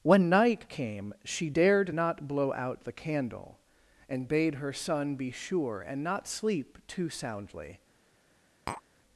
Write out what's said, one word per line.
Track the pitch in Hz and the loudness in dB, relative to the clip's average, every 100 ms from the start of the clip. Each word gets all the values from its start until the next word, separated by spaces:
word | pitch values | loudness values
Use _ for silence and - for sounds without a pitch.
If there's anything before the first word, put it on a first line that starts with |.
When | 151 196 170 | 8 8 8
night | 190 240 220 - | 6 6 2 -6
came | - 120 104 101 - | -6 -6 -6 -10 -10
she | - - 165 | -10 -4 -2
dared | 147 185 202 185 | 4 6 6 2
not | 160 170 165 139 | 0 -2 -2 -4
blow | 143 135 | 0 0
out | - 127 - | 0 -4 -6
the | - | -10
candle, | - 160 151 123 101 95 - _ _ _ _ - | -10 -4 -2 -2 -8 -14 -20 _ _ _ _ -8
and | 131 127 | -6 0
bade | 151 160 139 | 2 2 0
her | 143 | -6
son | 135 - 151 143 135 | -6 -4 -2 -2 -4
be | 127 | -6
sure | - - 185 131 104 | -8 -4 -2 -2 -4
and | - 135 | -6 -6
not | 160 196 - | -4 -6 -6
sleep | - 220 180 - - - | -4 0 0 -4 -16 -12
too | - 165 | -6 -4
soundly. | - 123 104 101 82 76 95 _ _ _ _ _ _ _ _ - - _ _ _ | -4 -8 -8 -10 -12 -14 -16 _ _ _ _ _ _ _ _ -10 -10 _ _ _